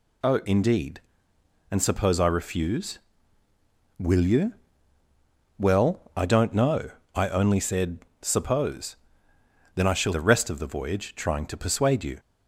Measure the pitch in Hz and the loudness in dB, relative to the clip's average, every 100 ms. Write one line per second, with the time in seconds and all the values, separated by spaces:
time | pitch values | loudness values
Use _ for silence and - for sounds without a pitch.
0 | _ _ 131 131 - 101 107 113 69 80 | _ _ 0 0 2 2 4 0 -2 -14
1 | _ _ _ _ _ _ _ 98 - 98 | _ _ _ _ _ _ _ -2 -2 0
2 | 98 87 87 85 - 87 80 127 208 - | 2 2 2 0 -4 -4 -2 -2 -6 -16
3 | _ _ _ _ _ _ _ _ _ - | _ _ _ _ _ _ _ _ _ -6
4 | 87 92 87 120 208 - _ _ _ _ | 2 4 4 2 0 -6 _ _ _ _
5 | _ _ _ _ _ - 98 95 127 185 | _ _ _ _ _ -2 2 4 2 -2
6 | - - 90 113 117 101 131 156 - - | -10 -6 2 2 2 2 0 0 -6 -16
7 | _ - 95 90 101 98 - 92 90 85 | _ -4 -2 2 2 2 0 -2 -2 -6
8 | _ _ - 110 - 131 117 - - - | _ _ -4 -4 -2 -2 -2 -6 -14 -16
9 | _ _ _ _ _ _ _ - 92 92 | _ _ _ _ _ _ _ -2 0 0
10 | 107 82 85 117 - 76 73 73 67 98 | -2 0 2 2 2 -6 -6 -8 -6 -6
11 | - - - 76 78 - 92 - 139 131 | -8 -8 -4 -4 -6 -8 -6 0 0 0
12 | 73 65 _ _ | -4 -10 _ _